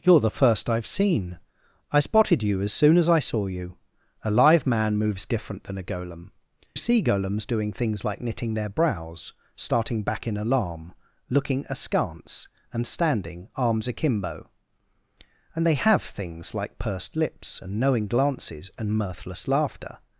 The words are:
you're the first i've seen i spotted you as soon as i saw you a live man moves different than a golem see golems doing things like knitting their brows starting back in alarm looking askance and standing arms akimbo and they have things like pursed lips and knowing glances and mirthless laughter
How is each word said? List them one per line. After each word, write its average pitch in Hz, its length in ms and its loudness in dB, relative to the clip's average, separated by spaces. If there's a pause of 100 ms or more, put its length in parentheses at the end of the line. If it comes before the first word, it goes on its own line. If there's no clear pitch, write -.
you're 175 160 8
the 110 120 2
first 120 380 2
i've 113 180 0
seen 107 500 0 (540)
i 143 80 4
spotted 190 420 4
you 104 180 0
as 101 140 2
soon 156 240 6
as 165 100 4
i 165 120 4
saw 107 260 2
you 90 320 -8 (460)
a 110 80 0
live 139 340 6
man 110 320 0
moves 104 300 0
different - 380 -6
than 98 120 -8
a 95 60 -8
golem 90 480 -8 (460)
see 233 260 4
golems 101 440 0
doing 107 260 -2
things 110 320 -2
like 104 160 -4
knitting 117 320 -4
their 107 160 -2
brows 92 640 -2 (240)
starting 113 460 0
back 110 240 -4
in 104 100 -2
alarm 95 560 -4 (380)
looking 135 400 0
askance 110 760 -2 (240)
and 117 160 -2
standing 95 720 0
arms 117 300 0
akimbo 104 640 -4 (1040)
and 165 100 0
they 160 100 4
have 208 280 2
things 82 500 -8
like 104 260 -6
pursed 98 380 -2
lips - 420 -2
and 101 220 -4
knowing 123 260 2
glances 120 720 -2
and 107 180 -2
mirthless 95 540 -4
laughter - 520 -4 (180)